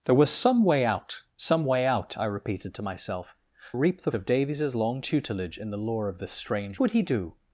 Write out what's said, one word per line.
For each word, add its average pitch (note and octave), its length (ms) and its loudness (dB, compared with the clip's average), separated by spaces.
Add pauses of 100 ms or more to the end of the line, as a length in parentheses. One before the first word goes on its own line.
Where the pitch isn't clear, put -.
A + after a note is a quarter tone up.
There C3 100 4
was - 160 6
some B3 320 4
way D3 200 4
out, G#2+ 380 -2 (160)
some E3 260 2
way C3 220 2
out, B2 320 0
I G#2+ 80 -2
repeated G2+ 480 -6
to - 80 -10
myself; F#2+ 540 -6 (360)
reap E3 320 0
the D3+ 100 0
of G2 100 -2
Davies's C#3 500 0
long A#2 280 -2
tutelage G2 560 -2
in G#2+ 120 -8
the G2+ 60 -4
lore G#2+ 320 -2
of F#2 100 -6
this - 140 -6
strange A2 480 -4
would B3+ 120 2
he A3+ 120 2
do? G2+ 320 -2 (180)